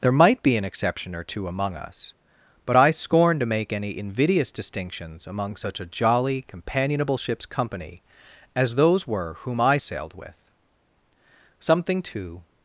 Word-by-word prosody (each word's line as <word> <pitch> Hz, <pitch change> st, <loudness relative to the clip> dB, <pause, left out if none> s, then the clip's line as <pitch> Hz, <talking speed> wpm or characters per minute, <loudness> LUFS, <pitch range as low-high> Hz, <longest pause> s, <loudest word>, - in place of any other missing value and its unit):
There 125 Hz, -, +4 dB
might 170 Hz, -, +7 dB
be 130 Hz, -4 st, +4 dB
an 100 Hz, -, -3 dB
exception 95 Hz, -1 st, -4 dB
or 85 Hz, 0 st, -8 dB
two 95 Hz, +1 st, -7 dB
among 95 Hz, +1 st, -4 dB
us, -, -, -10 dB, 0.5 s
but 125 Hz, 0 st, +3 dB
I 135 Hz, +4 st, +9 dB
scorn 165 Hz, +1 st, +4 dB
to 120 Hz, -, 0 dB
make 110 Hz, -1 st, -2 dB
any 105 Hz, -1 st, -5 dB
invidious 135 Hz, -, +1 dB
distinctions 90 Hz, -3 st, -7 dB
among 100 Hz, +2 st, -6 dB
such 100 Hz, -2 st, -4 dB
a 95 Hz, -, -9 dB
jolly, 120 Hz, +8 st, +1 dB
companionable 135 Hz, -, -2 dB
ship's -, -, -4 dB
company, -, -, -7 dB, 0.5 s
as 125 Hz, -2 st, +1 dB
those 165 Hz, +3 st, +4 dB
were 90 Hz, -8 st, -4 dB
whom 120 Hz, -2 st, -5 dB
I 140 Hz, +4 st, +5 dB
sailed 145 Hz, -, -2 dB
with. -, -, -17 dB, 1.2 s
Something 175 Hz, +3 st, +2 dB
too 90 Hz, -, -10 dB
120 Hz, 155 wpm, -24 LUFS, 95-145 Hz, 1.2 s, I